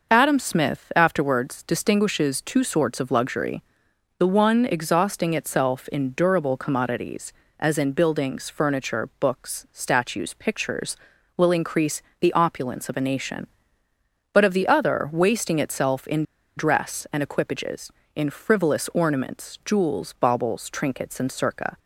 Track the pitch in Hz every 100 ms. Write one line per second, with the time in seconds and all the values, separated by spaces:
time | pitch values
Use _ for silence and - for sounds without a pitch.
0 | _ 226 285 285 - 175 143 - _ -
1 | 165 - 143 127 131 - - 160 - 208
2 | 208 - 147 131 - 254 254 160 123 -
3 | 131 127 131 - 62 - _ _ _ _
4 | _ _ 180 202 214 233 247 165 160 170
5 | 202 - 165 160 - 156 131 131 - 147
6 | 135 127 180 185 143 131 - 127 123 120
7 | 87 57 - _ _ - 151 156 139 135
8 | 165 151 135 151 - - 147 139 - 117
9 | - _ 139 - - - - - - 127
10 | 120 101 82 - - - - - - -
11 | _ _ _ - 175 175 160 - 151 -
12 | _ _ 175 - 170 - 127 - - -
13 | 135 135 - 50 - _ _ _ _ _
14 | _ _ _ 202 208 185 185 302 185 -
15 | 147 165 185 233 - 160 127 - 135 131
16 | - 156 151 _ _ - 156 135 - -
17 | - 151 143 - 151 135 - - - _
18 | _ - 147 - - 220 165 120 - -
19 | 165 139 123 - - - - 208 165 92
20 | - - 127 120 123 98 - - 147 -
21 | - - 131 - 127 - - -